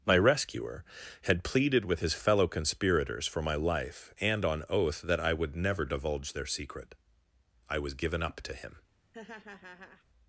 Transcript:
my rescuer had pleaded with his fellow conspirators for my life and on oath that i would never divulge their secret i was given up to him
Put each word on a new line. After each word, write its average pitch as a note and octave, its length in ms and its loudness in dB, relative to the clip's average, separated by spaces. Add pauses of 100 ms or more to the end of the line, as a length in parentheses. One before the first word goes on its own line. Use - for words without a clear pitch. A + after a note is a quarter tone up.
my F#2+ 120 6
rescuer F2+ 640 2 (400)
had F2+ 200 2
pleaded C3 420 4
with - 160 0
his E2 140 0
fellow G2+ 340 4
conspirators D#2+ 800 0
for D#2+ 140 -4
my D#2 140 0
life D2+ 680 -2
and G#2 240 0
on D#2 240 0
oath E2+ 320 0
that E2 180 2
i E2 140 2
would D#2+ 220 -2
never F2+ 280 0
divulge C#2+ 500 -4
their C2+ 120 -6
secret - 500 -10 (720)
i D2 120 -2
was C#2+ 140 -4
given E2 300 -2
up - 180 -6
to - 120 -10
him - 240 -12 (1500)